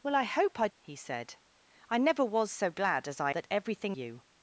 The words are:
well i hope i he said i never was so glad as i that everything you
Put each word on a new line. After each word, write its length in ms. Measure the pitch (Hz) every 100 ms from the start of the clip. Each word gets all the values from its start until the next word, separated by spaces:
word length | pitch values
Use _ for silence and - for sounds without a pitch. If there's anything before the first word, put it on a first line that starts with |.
well 120 | 285
i 80 | 285
hope 360 | 226 - 392 -
i 80 | 214 _
he 160 | -
said 400 | 143 - 123 120 - _ _ _ - -
i 80 | 240
never 260 | 277 285
was 280 | 240 220 214
so 180 | - 185
glad 380 | 160 190 143 143
as 120 | 139
i 120 | 143
that 180 | 165 -
everything 460 | 202 214 220 202
you 320 | 180 120 120 _ _